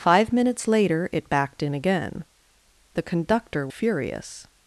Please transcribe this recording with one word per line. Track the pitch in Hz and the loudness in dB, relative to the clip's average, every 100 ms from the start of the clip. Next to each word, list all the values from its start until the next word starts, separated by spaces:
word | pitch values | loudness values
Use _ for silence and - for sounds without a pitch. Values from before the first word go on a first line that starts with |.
Five | 180 180 220 | 6 4 4
minutes | 240 247 240 - | 2 2 0 0
later | 220 190 160 180 | 2 4 0 -2
it | 165 - | -4 0
backed | 143 139 - | 0 0 -4
in | 147 | -4
again. | 143 185 185 127 - - _ _ _ _ _ _ | 0 0 0 -4 -10 -14 _ _ _ _ _ _
The | - | -8
conductor | - 170 160 226 - 151 135 | -2 -4 0 0 0 -6 -6
furious. | - 226 175 120 53 - - - _ | -4 -2 -2 -4 -6 -12 -18 -20 _